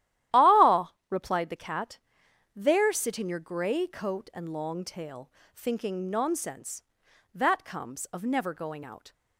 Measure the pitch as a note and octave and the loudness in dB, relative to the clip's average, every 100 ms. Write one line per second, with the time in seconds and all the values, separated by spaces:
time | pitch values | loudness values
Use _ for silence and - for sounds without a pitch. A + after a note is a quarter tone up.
0 | _ _ _ A#3+ D#4+ G#4+ D4 F3+ F3 _ | _ _ _ 6 8 10 8 6 0 _
1 | _ F#3 - F3+ E3 E3+ - E3 A3 - | _ -6 -2 -4 -4 -10 -8 -8 -8 -16
2 | _ _ _ _ _ G3+ A3 F4+ G#4+ - | _ _ _ _ _ 0 4 4 4 0
3 | A#3 A3 F#3 F3 E3 F3 F3+ D4+ F4+ - | -4 -4 -4 -6 -6 -4 -2 -2 -4 -6
4 | G#3 F#3+ - - E3 D#3 D#3 E3+ F3+ - | -6 -6 -10 -12 -8 -6 -6 -6 -8 -10
5 | D#3 B2+ - _ _ - B3 A#3 G#3+ F#3 | -12 -12 -18 _ _ -8 -4 -4 -4 -6
6 | F#3 G#3 C#4+ E4+ F3 C3 - - _ _ | -4 -2 -2 -2 -6 -12 -14 -16 _ _
7 | _ _ _ F3+ C#4 F#4+ - E3+ B2+ C#3 | _ _ _ -2 0 0 -6 -10 -10 -12
8 | - F3+ A3+ C4+ F3+ D#3 D#3 D3+ C#3 - | -12 -8 -4 -2 -4 -8 -10 -10 -14 -16
9 | - _ _ | -20 _ _